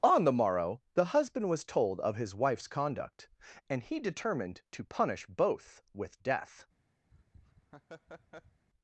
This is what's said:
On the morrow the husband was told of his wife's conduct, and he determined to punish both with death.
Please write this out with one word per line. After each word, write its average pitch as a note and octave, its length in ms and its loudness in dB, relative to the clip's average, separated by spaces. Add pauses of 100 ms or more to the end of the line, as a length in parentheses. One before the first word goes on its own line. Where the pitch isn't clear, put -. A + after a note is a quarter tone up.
On C4+ 200 6
the C#3 100 6
morrow F#2+ 480 2 (140)
the F3 180 2
husband B3+ 340 2
was E3 160 0
told G2 360 0
of G#2 160 0
his G#2+ 180 -6
wife's A#2+ 340 0
conduct, - 640 -6 (400)
and B2+ 140 -4
he D#4+ 160 -6
determined E3 720 -4
to - 120 -12
punish C3+ 440 -2
both - 560 -2 (100)
with G2 300 -8
death. - 400 -4 (2250)